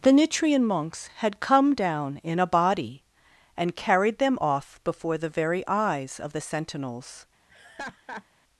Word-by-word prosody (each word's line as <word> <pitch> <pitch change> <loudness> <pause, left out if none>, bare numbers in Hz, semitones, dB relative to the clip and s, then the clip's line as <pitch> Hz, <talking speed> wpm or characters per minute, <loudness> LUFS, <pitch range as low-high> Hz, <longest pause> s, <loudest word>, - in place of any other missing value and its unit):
The 265 - +7
Nitrian 300 -2 +5
monks 165 -7 -4
had 215 -2 -2
come 275 +1 +5
down 150 - -3
in 165 +2 -3
a 180 - +3
body, 170 - +1 0.5
and 175 0 -2
carried 210 +2 +2
them 270 -2 +2
off 140 -1 -2
before 165 -1 -3
the 165 +1 -5
very 165 +3 -2
eyes 190 -10 -2
of 150 - -9
the 155 - -6
sentinels. 145 -6 -8
175 Hz, 140 wpm, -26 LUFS, 155-215 Hz, 0.5 s, The